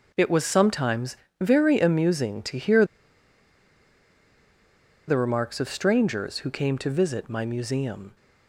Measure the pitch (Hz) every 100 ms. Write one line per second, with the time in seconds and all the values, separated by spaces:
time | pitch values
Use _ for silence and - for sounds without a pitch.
0 | _ - 180 165 - 190 208 - 127 113
1 | 127 - _ _ 185 277 302 285 170 160
2 | 165 165 113 104 - 127 - 220 214 _
3 | _ _ _ _ _ _ _ _ _ _
4 | _ _ _ _ _ _ _ _ _ _
5 | - 135 120 120 117 - 131 - 190 240
6 | 214 107 98 - 135 - 139 135 143 143
7 | 185 117 - 113 113 120 117 131 135 101
8 | 98 _ _ _